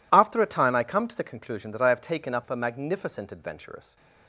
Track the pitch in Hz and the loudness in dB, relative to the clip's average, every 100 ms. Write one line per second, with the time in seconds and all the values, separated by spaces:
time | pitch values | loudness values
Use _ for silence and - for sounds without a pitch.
0 | _ 180 214 233 208 175 131 123 120 196 | _ 6 6 2 0 2 2 2 0 -2
1 | 233 - - 117 - 107 107 107 127 120 | -2 -8 -10 -10 -10 -8 -8 2 2 2
2 | - 160 135 123 - 123 120 120 147 196 | -2 -6 -2 -6 -4 -4 -4 -4 -6 -6
3 | 170 - 101 90 82 76 - - - _ | -6 -10 -12 -12 -12 -12 -16 -18 -20 _
4 | _ _ | _ _